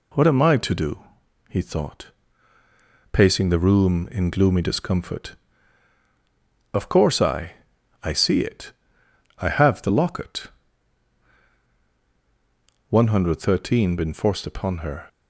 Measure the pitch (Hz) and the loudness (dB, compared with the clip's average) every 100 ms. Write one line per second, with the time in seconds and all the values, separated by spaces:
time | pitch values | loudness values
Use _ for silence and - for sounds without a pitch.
0 | _ 143 160 135 160 139 - 85 76 - | _ 0 2 4 2 2 0 -4 -4 -6
1 | - _ _ _ _ 92 - 80 73 - | -16 _ _ _ _ -6 -4 -6 -8 -12
2 | - _ _ _ _ _ _ _ _ _ | -20 _ _ _ _ _ _ _ _ _
3 | _ - 95 - 92 87 92 101 95 87 | _ 4 4 4 0 2 4 4 4 0
4 | 85 95 87 95 95 90 82 - - 92 | -4 -4 -2 2 2 2 -2 -6 -4 -4
5 | - 82 - - _ _ _ _ _ _ | -4 -12 -12 -20 _ _ _ _ _ _
6 | _ _ _ _ _ _ _ 101 - 180 | _ _ _ _ _ _ _ -6 0 2
7 | 196 - 82 73 87 - _ _ _ _ | 2 2 -2 -2 -10 -18 _ _ _ _
8 | 85 76 - 90 - - - _ _ _ | -6 -2 0 0 -2 -8 -20 _ _ _
9 | _ _ _ _ 90 - 143 104 - 107 | _ _ _ _ -4 2 2 2 -2 0
10 | 175 - - - - _ _ _ _ _ | -2 -6 -14 -14 -16 _ _ _ _ _
11 | _ _ _ _ _ _ _ _ _ _ | _ _ _ _ _ _ _ _ _ _
12 | _ _ _ _ _ _ _ _ _ 107 | _ _ _ _ _ _ _ _ _ 2
13 | 117 107 87 78 - 92 - 120 95 87 | 2 2 0 -2 0 -2 0 0 0 -2
14 | 80 - 107 92 90 - 95 90 80 71 | -6 -2 -4 -2 -10 -6 -6 -6 -8 -10
15 | - _ | -16 _